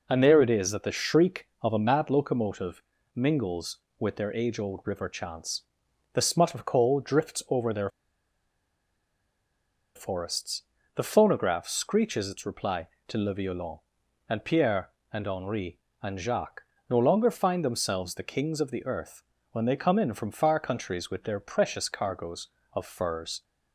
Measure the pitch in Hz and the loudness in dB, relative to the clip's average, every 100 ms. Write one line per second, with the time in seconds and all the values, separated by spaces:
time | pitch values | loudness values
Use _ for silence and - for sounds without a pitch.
0 | _ 131 135 156 120 110 92 98 107 - | _ 6 8 8 8 4 0 -2 -4 -4
1 | - 151 185 - - _ 113 110 107 143 | 2 4 4 2 -18 _ 0 2 4 2
2 | 151 139 143 127 104 - 90 - _ _ | 4 0 2 -2 -2 -4 -8 -8 _ _
3 | _ 120 135 156 98 87 82 - _ _ | _ -2 2 2 0 -4 -8 -14 _ _
4 | 107 - 104 113 120 113 101 95 - 101 | -4 -2 -4 0 -2 -2 -6 -4 -6 -4
5 | 92 - 90 82 - - _ _ _ _ | -6 -6 -10 -8 -8 -10 _ _ _ _
6 | _ - - 170 170 117 - 131 120 139 | _ 0 0 4 2 2 0 2 4 2
7 | 120 143 - - - 131 117 104 98 _ | 2 0 0 -10 -2 -2 0 -2 -4 _
8 | _ _ _ _ _ _ _ _ _ _ | _ _ _ _ _ _ _ _ _ _
9 | _ _ _ _ _ _ _ _ _ - | _ _ _ _ _ _ _ _ _ -12
10 | - 92 85 - - - _ _ _ - | -6 -6 -4 -6 -6 -10 _ _ _ -6
11 | - - 214 135 98 85 - - - 208 | 2 6 6 4 2 0 -2 -6 0 0
12 | 226 120 98 95 - - 104 87 82 _ | 2 -2 -4 -6 -10 -6 -4 -4 -6 _
13 | - 113 101 98 95 87 87 - _ _ | -8 -4 -2 -2 -4 -4 -8 -12 _ _
14 | _ _ _ 110 - 160 131 98 - _ | _ _ _ -6 0 2 2 0 -4 _
15 | _ 107 101 95 92 107 87 - _ _ | _ -8 -6 -6 -4 -4 -4 -10 _ _
16 | 104 95 92 117 82 - _ _ _ 120 | -8 -6 -4 -4 -4 -12 _ _ _ 4
17 | 123 196 233 - 190 180 143 120 - 95 | 6 4 2 2 0 2 -2 -2 -2 -2
18 | 90 - - - 151 151 139 120 131 98 | -4 -8 -6 -4 -4 -2 -2 -4 -4 -6
19 | 78 - _ _ _ 117 117 135 - 202 | -8 -18 _ _ _ -2 0 2 2 2
20 | 180 101 107 - 156 156 - 120 - 90 | 0 -2 -8 0 2 2 -2 -6 -4 -6
21 | - - - 101 - - 202 101 - - | -4 -8 -4 -6 -4 0 0 -2 -6 -4
22 | 101 92 85 87 - _ _ 98 - - | -4 -4 -8 -10 -14 _ _ -6 -6 -4
23 | 90 82 82 - _ _ _ | -4 -4 -8 -12 _ _ _